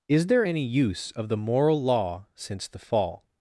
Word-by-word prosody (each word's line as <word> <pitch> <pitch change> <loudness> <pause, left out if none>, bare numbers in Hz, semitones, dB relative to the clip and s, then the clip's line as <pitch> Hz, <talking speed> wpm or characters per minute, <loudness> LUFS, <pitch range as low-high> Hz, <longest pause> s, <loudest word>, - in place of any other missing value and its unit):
Is 155 +4 +3
there 245 0 +5
any 170 -7 -1
use 120 -7 -1
of 110 -2 -8
the 110 - -1
moral 135 +8 +2
law 100 -8 -1
since 100 -3 -9
the - - -17
fall? - - -2
125 Hz, 195 wpm, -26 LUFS, 110-155 Hz, -, there